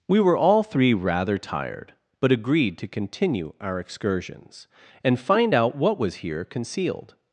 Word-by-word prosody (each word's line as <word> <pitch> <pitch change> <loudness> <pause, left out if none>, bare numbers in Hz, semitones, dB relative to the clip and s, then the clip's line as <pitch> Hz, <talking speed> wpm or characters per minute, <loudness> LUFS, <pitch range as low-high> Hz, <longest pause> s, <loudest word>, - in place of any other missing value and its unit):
We 195 +4 +5
were 180 -5 +5
all 215 +3 +5
three 130 - +3
rather 95 0 0
tired, - - -8 0.3
but 135 - +2
agreed 125 - +2
to - - -8
continue 100 - -3
our 95 -2 -5
excursions, 95 0 -7 0.4
and 125 -2 +3
find 215 - +3
out 115 +2 +3
what 200 +9 +1
was - - -3
here 80 -4 -7
concealed. 120 -2 -6
120 Hz, 155 wpm, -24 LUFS, -, 0.4 s, We